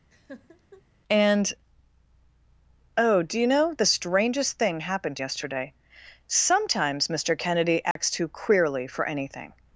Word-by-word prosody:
"And, 205 Hz, -1 st, +3 dB, 1.4 s
oh, 220 Hz, -6 st, +4 dB
do 165 Hz, +8 st, -4 dB
you 240 Hz, -, +2 dB
know, 300 Hz, +5 st, +2 dB
the 225 Hz, -, 0 dB
strangest 215 Hz, +9 st, +1 dB
thing 195 Hz, -9 st, -1 dB
happened 175 Hz, -5 st, -5 dB
yesterday? 135 Hz, 0 st, -6 dB, 0.5 s
Sometimes 160 Hz, -, +2 dB
Mister 160 Hz, +1 st, -1 dB
Kennedy 170 Hz, 0 st, 0 dB
acts 170 Hz, -2 st, -1 dB
too 170 Hz, -2 st, -2 dB
queerly 155 Hz, -, 0 dB
for 130 Hz, -, -5 dB
anything." 140 Hz, -3 st, -7 dB
175 Hz, 110 wpm, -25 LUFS, 150-215 Hz, 1.4 s, oh